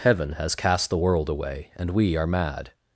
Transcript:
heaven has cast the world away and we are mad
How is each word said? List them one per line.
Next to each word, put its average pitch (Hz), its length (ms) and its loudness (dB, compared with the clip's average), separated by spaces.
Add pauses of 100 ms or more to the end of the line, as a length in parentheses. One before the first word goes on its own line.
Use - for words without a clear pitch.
heaven 85 300 2
has 78 240 -4
cast 90 340 0
the 92 80 0
world 85 320 2
away 73 460 -6
and 87 160 -4
we 92 260 2
are 80 80 0
mad 78 460 -2 (240)